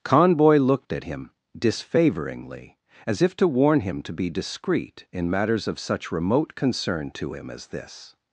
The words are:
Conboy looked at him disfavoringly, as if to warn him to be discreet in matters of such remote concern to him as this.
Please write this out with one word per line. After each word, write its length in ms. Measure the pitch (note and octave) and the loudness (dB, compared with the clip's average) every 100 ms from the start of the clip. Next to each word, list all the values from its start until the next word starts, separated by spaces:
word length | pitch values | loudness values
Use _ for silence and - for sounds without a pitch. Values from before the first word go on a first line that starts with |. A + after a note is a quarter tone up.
Conboy 540 | - C#3 F3+ D#3 D3+ D3+ | 4 6 6 6 6 6
looked 340 | C3 C3+ _ | 4 0 _
at 140 | D2 | -8
him 280 | - C#2 C2+ _ _ E2 | -6 -10 -12 _ _ -2
disfavoringly, 1200 | A2+ - - - E3 E2 C#2 B1 - B1 B1+ _ _ - | -2 -2 -2 2 2 0 -8 -10 -12 -14 -16 _ _ -12
as 160 | - G2+ | -6 0
if 140 | F3+ | 0
to 140 | - F#3 | 2 2
warn 320 | B2+ C#3+ D3+ | 4 4 4
him 200 | F#2+ D2 | 0 -6
to 100 | - | -8
be 180 | E2 F2+ | -4 -4
discreet 760 | F#2 - - - D3+ C2 - _ | -4 -6 -8 -2 -2 -4 -16 _
in 200 | F#2 F2 | -4 -2
matters 360 | F#2+ G#2+ A2+ G2 | 0 0 0 -2
of 120 | E2+ | -8
such 340 | - G#2 - | -6 -6 -4
remote 420 | E2+ F2+ B2+ D#3 | -4 0 0 -2
concern 560 | - C3+ A2 - E2+ C#2+ | -4 -4 -2 -4 -4 -6
to 200 | - C#2+ | -8 -8
him 180 | C#2 B1+ | -8 -12
as 160 | A#1+ - | -14 -12
this. 480 | C#2+ - - - _ _ | -14 -14 -20 -20 _ _